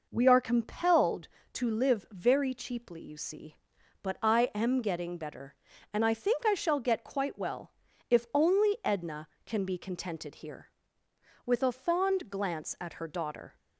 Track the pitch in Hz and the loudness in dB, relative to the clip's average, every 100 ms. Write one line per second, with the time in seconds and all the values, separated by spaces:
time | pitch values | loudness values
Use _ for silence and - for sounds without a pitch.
0 | _ 214 254 254 254 240 214 - 349 339 | _ 2 6 6 6 0 0 -2 4 6
1 | 175 175 - _ _ - 240 220 269 220 | 4 0 -8 _ _ -4 -2 2 2 2
2 | - 190 208 277 269 254 - 240 - 165 | -2 0 2 4 2 -4 -8 -8 -8 -14
3 | - 151 - 156 160 _ _ _ _ _ | -12 -12 -12 -12 -14 _ _ _ _ _
4 | 190 - 220 233 247 208 233 262 208 175 | -8 -2 2 4 2 0 0 0 -2 -4
5 | 175 175 151 - 139 _ _ - - 208 | -4 -6 -8 -10 -16 _ _ -20 -6 0
6 | 226 226 392 571 453 403 - 294 233 226 | 0 0 0 0 0 0 0 0 0 -2
7 | - 285 277 - 175 127 - _ _ _ | -2 -4 -4 -4 -6 -6 -12 _ _ _
8 | _ 233 - 285 330 381 415 403 214 202 | _ 2 2 2 4 4 2 0 -2 -2
9 | 170 151 156 _ - 220 190 180 - 180 | -4 -8 -12 _ -6 -4 -2 -4 -6 -8
10 | 185 165 147 - 151 131 - _ _ _ | -6 -8 -10 -12 -14 -14 -18 _ _ _
11 | _ _ _ _ - 240 262 240 - 349 | _ _ _ _ -2 0 0 -2 -2 0
12 | 381 381 226 196 196 160 - - 175 - | 2 0 -2 -4 -4 -4 -8 -10 -10 -8
13 | 165 175 151 - - _ _ | -6 -4 -6 -8 -14 _ _